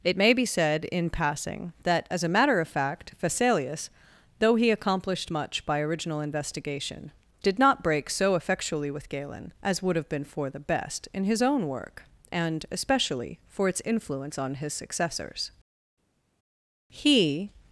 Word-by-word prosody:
It 180 +2 +2
may 210 +5 +9
be 255 -1 +2
said, 155 -7 +2
in 170 +1 -1
passing, 165 +6 -3
that, 175 -2 +2
as 180 -1 -2
a 170 - +1
matter 240 +4 +6
of 160 - -1
fact, 140 -1 -3
Vesalius, 245 +8 +1 0.5
though 225 +1 +6
he 230 0 +5
accomplished 190 -4 0
much 150 -3 -3
by 150 -1 0
original 155 0 -3
investigation, 150 0 -5 0.3
did 195 -2 +2
not 270 0 +6
break 155 -5 +1
so 195 -1 +3
effectually 160 -4 -1
with 150 +2 -10
Galen 140 -1 -9
as 195 -2 0
would 185 -2 0
have 160 - -2
been 145 -3 -4
for 145 -1 -5
the 140 - -12
best 145 0 -3
in 195 0 -2
his 225 +3 +2
own 255 - +3
work, 130 -3 -9 0.3
and, 165 -2 -2
especially, 170 - 0
for 195 -2 0
its 185 - -1
influence 150 -11 -3
on 135 0 -4
his 150 +1 -6
successors. 170 +2 -3 1.4
He 200 - +4
170 Hz, 160 wpm, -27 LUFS, 150-200 Hz, 1.4 s, may